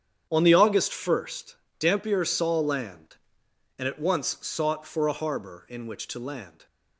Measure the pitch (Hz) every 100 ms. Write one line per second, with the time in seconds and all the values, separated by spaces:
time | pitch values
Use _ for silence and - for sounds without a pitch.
0 | _ _ _ 160 170 170 214 196 - -
1 | 180 139 87 - - - _ _ 160 196
2 | 214 196 160 - 165 165 151 139 110 85
3 | 80 - _ _ _ _ _ - 131 151
4 | 160 170 127 - - - 151 156 - 160
5 | 151 143 156 131 98 87 _ 120 113 101
6 | - 127 127 139 90 _ - _ _